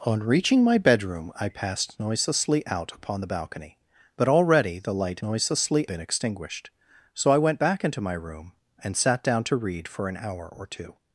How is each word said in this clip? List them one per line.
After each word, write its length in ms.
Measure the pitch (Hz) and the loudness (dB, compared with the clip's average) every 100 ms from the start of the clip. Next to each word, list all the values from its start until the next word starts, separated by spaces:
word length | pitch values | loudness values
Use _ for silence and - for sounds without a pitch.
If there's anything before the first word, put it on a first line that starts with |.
On 200 | 120 110 | 0 0
reaching 400 | 107 147 - 262 | 2 2 4 4
my 160 | 233 233 | 6 6
bedroom 520 | 131 117 98 85 82 - | 6 4 2 -8 -10 -6
I 80 | 104 | -6
passed 520 | - 98 95 - - | -4 -6 -4 -6 -6
noiselessly 640 | 107 113 - 143 - 151 | -4 -2 -2 0 2 0
out 260 | - 92 82 | 2 -4 -4
upon 300 | - - 101 | -10 -6 -6
the 80 | 95 | -4
balcony, 520 | 92 80 85 76 _ _ _ _ | -4 -6 -10 -14 _ _ _ _
but 140 | - 120 | 0 4
already 500 | 156 175 156 104 87 | 4 6 4 4 -4
the 140 | 110 | -4
light 280 | 98 92 90 | -2 -2 -2
noiselessly 680 | 107 110 - 156 - 151 147 | -4 -2 -2 -2 0 0 0
been 140 | 85 | -6
extinguished. 680 | 80 - 120 95 78 - - _ _ _ _ | -6 -4 -4 -6 -10 -12 -16 _ _ _ _
So 160 | - 139 | 0 4
I 80 | 139 | 4
went 220 | 156 151 | 4 2
back 240 | 156 190 | 0 0
into 160 | 165 135 | -2 -2
my 140 | 95 | -4
room, 400 | 87 82 78 85 _ _ _ | -4 -8 -12 -16 _ _ _
and 140 | 104 92 | -6 0
sat 260 | 135 123 | 2 2
down 220 | - 117 | 2 0
to 100 | - | 0
read 320 | 131 107 87 82 | -2 -2 -4 -8
for 220 | - 98 | -6 -6
an 80 | 92 | -6
hour 320 | 110 90 82 | -8 -10 -12
or 180 | - 98 | -14 -14
two. 300 | - 82 - _ | -12 -14 -16 _